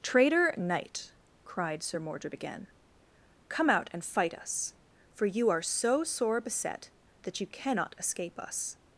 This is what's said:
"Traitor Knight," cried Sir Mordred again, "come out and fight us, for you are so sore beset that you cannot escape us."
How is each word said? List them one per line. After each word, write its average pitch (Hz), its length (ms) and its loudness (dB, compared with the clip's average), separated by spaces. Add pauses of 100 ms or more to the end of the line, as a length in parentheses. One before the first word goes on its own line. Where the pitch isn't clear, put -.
"Traitor 311 540 6
Knight," 175 560 -2 (320)
cried 160 360 -4
Sir - 180 -4
Mordred 160 340 -8
again, - 340 -10 (800)
"come 320 220 2
out 202 240 4
and 175 100 -6
fight 170 300 2
us, - 400 -6 (400)
for 214 140 0
you 220 220 2
are 165 120 4
so 254 420 2
sore 233 380 0
beset - 500 -6 (320)
that - 160 -8
you 196 80 -4
cannot - 520 -2
escape - 400 -4
us." - 400 -8 (180)